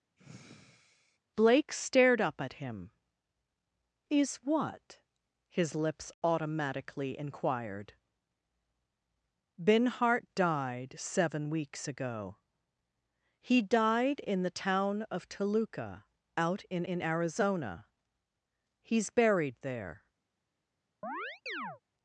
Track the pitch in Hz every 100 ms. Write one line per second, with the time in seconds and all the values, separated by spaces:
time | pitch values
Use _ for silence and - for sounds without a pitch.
0 | _ _ - - - - - _ _ _
1 | _ _ _ - 226 262 - - - 262
2 | 254 240 175 - 135 - 135 107 90 _
3 | _ _ _ _ _ _ _ _ _ _
4 | _ 294 285 - 254 302 147 - _ -
5 | _ _ _ _ _ - 160 156 156 -
6 | - - 170 165 156 156 143 135 - -
7 | 139 - 147 - 160 123 113 98 104 _
8 | _ _ _ _ _ _ _ _ _ _
9 | _ _ _ _ _ - 170 226 247 -
10 | 240 240 - - 175 147 131 123 131 160
11 | - - 165 151 147 160 147 - - 131
12 | 127 113 98 98 _ _ _ _ _ _
13 | _ _ _ _ - 247 196 233 220 226
14 | 254 285 - 190 180 - 196 190 202 208
15 | 220 185 - - 202 220 220 - 110 92
16 | _ _ _ - 170 196 - 180 175 175
17 | 160 165 170 - 202 190 117 85 - _
18 | _ _ _ _ _ _ _ _ - 226
19 | 196 - 226 190 147 120 139 123 92 76
20 | _ _ _ _ _ _ _ _ _ _
21 | 659 1047 1077 679 - 880 - 622 _ _